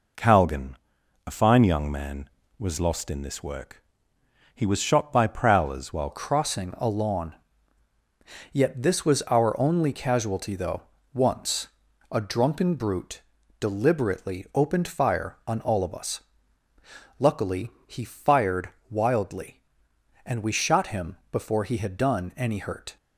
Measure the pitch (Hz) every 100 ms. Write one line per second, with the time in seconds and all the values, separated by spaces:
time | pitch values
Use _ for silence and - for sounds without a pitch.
0 | _ - 117 104 87 73 65 - _ _
1 | _ _ - - 107 123 107 76 73 71
2 | 71 69 69 _ _ _ 95 80 85 80
3 | - 73 69 - 73 69 - - _ _
4 | _ _ _ _ _ - 101 98 - 151
5 | - 123 110 - 120 101 73 67 67 80
6 | 71 - - 143 151 - 90 - 120 104
7 | 107 95 82 - _ _ _ _ _ _
8 | _ _ _ - - 139 131 123 139 180
9 | 160 135 - 120 113 - 139 170 151 -
10 | 135 123 110 95 - 92 87 90 _ _
11 | _ 123 127 - - - - _ _ _
12 | _ 113 101 117 131 147 180 151 110 92
13 | - - _ _ _ _ 107 98 131 165
14 | 110 90 - 92 - 139 147 180 170 -
15 | 127 90 - - - 113 - 107 90 90
16 | - - _ _ _ _ _ _ - -
17 | - _ 139 156 95 92 113 _ _ -
18 | 110 - - 143 98 92 90 _ _ 107
19 | 113 120 92 95 - _ _ _ _ _
20 | _ _ - 117 107 - - 165 185 104
21 | 82 - _ - - 110 101 113 101 92
22 | 131 110 90 - 120 104 - - - -
23 | _